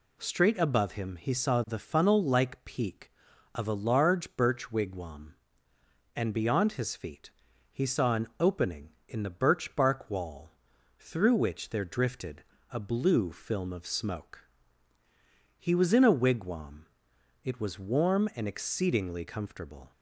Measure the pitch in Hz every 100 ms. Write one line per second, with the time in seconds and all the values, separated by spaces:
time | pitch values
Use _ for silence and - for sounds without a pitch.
0 | _ _ - - 180 208 160 120 101 -
1 | 95 90 - 123 - 120 113 110 - 156
2 | 185 214 160 127 131 - - - 104 -
3 | - _ _ _ _ - 107 104 107 127
4 | 160 185 - - 123 123 - 110 98 92
5 | 85 76 78 _ _ _ _ _ _ _
6 | _ - 113 107 110 143 214 - 117 -
7 | 85 71 - _ _ _ _ - 135 -
8 | 127 110 113 _ 175 - 110 76 73 _
9 | _ 110 101 87 143 175 - - 135 131
10 | - 98 85 71 73 _ _ _ _ _
11 | - 160 214 226 110 82 - 107 92 -
12 | 127 127 85 73 - _ _ 117 101 117
13 | 160 147 90 - - 104 92 90 - -
14 | 107 85 - - _ _ _ _ _ _
15 | _ _ _ _ _ _ - 175 175 233
16 | 254 139 127 120 92 82 73 73 - _
17 | _ _ _ _ 131 123 104 101 98 131
18 | 175 190 208 - 104 - - - 185 120
19 | 92 87 85 110 104 - 78 73 73 _